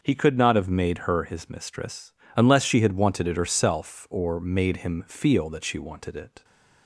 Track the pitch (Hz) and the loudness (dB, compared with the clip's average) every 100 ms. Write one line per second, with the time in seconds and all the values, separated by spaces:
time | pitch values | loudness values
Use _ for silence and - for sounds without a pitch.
0 | - 135 151 127 120 110 92 92 90 85 | -2 2 2 4 4 4 2 0 0 -2
1 | - 87 - 82 - - - - - - | -2 -2 -2 -10 -12 -14 -12 -12 -12 -14
2 | - _ _ - 120 139 - 123 107 95 | -20 _ _ 2 6 4 4 2 2 2
3 | 101 95 87 85 85 - 110 80 - - | 0 0 -2 -2 -2 0 0 0 -8 -20
4 | - 95 87 85 87 95 92 85 90 82 | -8 -4 -2 -4 -2 0 0 -2 -4 -6
5 | - - 151 110 85 78 - - 76 78 | -8 -2 2 2 0 -8 -8 -10 -12 -12
6 | - 82 76 - _ _ _ _ | -12 -12 -14 -20 _ _ _ _